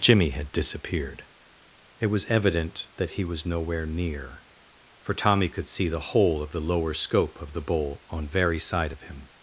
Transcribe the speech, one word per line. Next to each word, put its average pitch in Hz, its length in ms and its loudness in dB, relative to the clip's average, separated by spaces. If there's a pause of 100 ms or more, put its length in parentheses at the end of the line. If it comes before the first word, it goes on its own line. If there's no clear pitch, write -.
Jimmy 95 300 8
had 73 200 -6
disappeared. - 720 -4 (720)
It 113 80 0
was 101 180 2
evident 92 640 2 (100)
that 90 140 -2
he 98 120 -4
was 85 220 -4
nowhere 85 400 -2
near, 78 580 -6 (580)
for - 120 -4
Tommy 98 340 4
could 85 200 -6
see - 200 -2
the 80 120 -2
whole 85 420 4
of 76 100 -6
the 85 80 -4
lower 80 340 0
scope - 480 0
of 73 120 -12
the 82 80 -6
bowl 76 480 -2
on 80 180 -6
very 85 320 0
side 80 320 -2
of 69 140 -12
him. 69 260 -16 (140)